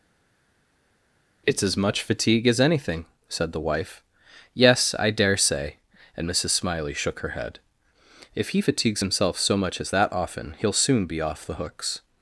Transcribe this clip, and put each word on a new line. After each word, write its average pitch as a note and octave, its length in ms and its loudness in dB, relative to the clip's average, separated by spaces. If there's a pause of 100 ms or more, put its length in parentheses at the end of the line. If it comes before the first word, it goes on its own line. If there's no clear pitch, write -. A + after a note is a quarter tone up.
(1500)
"It's C#3 160 0
as F#2 140 0
much G2 240 0
fatigue A2+ 460 2
as A#2 120 4
anything," B2+ 460 2 (240)
said E2 240 -4
the D#2+ 80 -4
wife. D#2 400 -4 (540)
"Yes, B2 440 6
I G#2+ 120 2
dare G2+ 260 4
say;" D2 400 -2 (400)
and E2+ 100 -4
Missus F2 260 -2
Smiley D#2+ 420 -2
shook - 240 -4
her - 180 -6
head. - 220 -8 (760)
"If - 220 -2
he G3 60 2
fatigues - 400 0
himself F#2+ 400 0
so - 180 2
much F#2+ 240 -2
as - 120 -6
that G2 220 2
often - 460 -6
he'll G#2 140 0
soon A2+ 340 2
be D#2+ 140 -6
off D#2 260 -4
the F#2+ 80 -8
hooks." - 460 -8 (220)